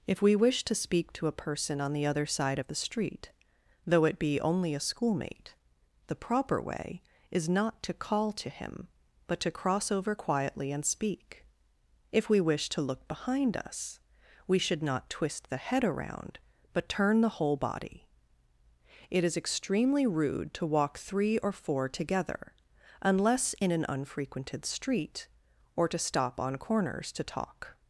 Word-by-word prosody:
If 195 0 0
we 205 +1 +8
wish 245 +4 +5
to 225 - 0
speak 175 -5 +1
to 160 - -2
a - - +1
person 150 -1 -3
on 140 0 -1
the 145 0 0
other 145 0 +1
side 135 -2 0
of 135 - -3
the - - -7
street, - - -3 0.5
though 170 -1 +6
it 160 - +2
be 145 -3 +1
only 165 -1 +1
a 140 - -4
schoolmate, 235 +7 -2 0.5
the - - -4
proper 260 +3 0
way 185 -1 -8 0.3
is 175 -2 0
not 205 +5 +1
to 180 - -3
call 210 +4 0
to - - -6
him, - - -11 0.4
but 175 -1 -2
to 175 - +1
cross 190 +5 0
over 205 +1 +1
quietly 140 -7 -1
and 145 +1 -4
speak. 205 +5 -2 0.7
If 220 0 +3
we 210 -2 +7
wish 155 -4 +2
to 165 - 0
look 130 -2 -5
behind 250 - 0
us, - - -7 0.5
we 185 0 +5
should 175 -2 +1
not 135 -4 -2
twist 155 -3 -4
the 130 - -2
head 245 - 0
around, - - -4 0.4
but - - -1
turn 210 +2 +5
the 225 -5 +1
whole 145 -2 +3
body. - - -6 1.0
It 180 -1 +3
is 175 -1 +2
extremely 250 - +2
rude 160 - 0
to 175 - -2
walk 150 -2 +2
three 210 +2 +1
or 205 -2 -1
four 135 -8 -2
together, 170 +7 -3 0.5
unless 215 +6 +4
in 190 -4 +1
an 160 -3 +1
unfrequented 140 -1 -6
street, 235 - -2 0.5
or 170 0 +3
to 170 - -3
stop 130 -6 0
on 130 +1 -2
corners 220 - -1
to - - -4
talk. - - -9
175 Hz, 170 wpm, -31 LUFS, 145-210 Hz, 1.0 s, we